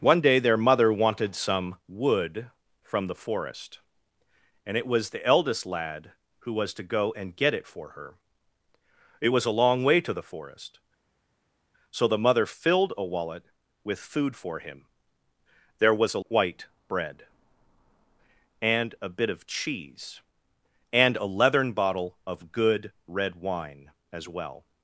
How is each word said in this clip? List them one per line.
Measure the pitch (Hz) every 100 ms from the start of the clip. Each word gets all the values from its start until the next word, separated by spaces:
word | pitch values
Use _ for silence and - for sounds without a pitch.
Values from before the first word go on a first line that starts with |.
One | 123 170
day | 143 131
their | 120 110
mother | 117 127 113
wanted | 104 110 104 107
some | 90 - 95 90 87 -
wood | 95 135 104 82 82 123 _ _ _
from | _ 107
the | 92 90
forest, | - 104 73 - - - _ _ _ _ _ _ _ _
and | -
it | 110 123
was | 120 104
the | 104
eldest | 92 151 151 90
lad | 95 87 80 78 82 _ _ _
who | 120
was | 110 101
to | -
go | 90 113 104
and | 107 95
get | 87 143
it | 104 -
for | 90 76
her. | - 71 73 _ _ _ _ _ _ _ _ _ _
It | 117
was | 127
a | 117 107
long | 123 127
way | 131 170
to | 170
the | 90
forest, | - 82 71 - - _ _ _ _ _ _ _ _ _ _ _ _
so | - 117
the | 107
mother | 120 120 104
filled | - 160 185 190 -
a |
wallet | 92 87 82 82 _ _ _ _
with | 101 98
food | - 151 143 120
for | 90 80
him. | 78 67 _ _ _ _ _ _ _ _ _ _
There | 110
was | 107 110
a | 104
white | - 113 92 - - _ _
bread, | 92 78 71 - _ _ _ _ _ _ _ _ _ _ _ _ _
and | 110 113 113 -
a | 95
bit | 90 113
of | 87
cheese, | - - - 117 71 - - - _ _ _ _ _ _ _
and | 120 127 110
a |
leathern | 101 95 131 139 127
bottle | 104 98 92 90 _
of | - 87 82
good | 117 113 107 104 _ -
red | 92 98
wine | 87 92 87 78 71 71 _ _
as | 85 85
well. | 87 78 65 _ _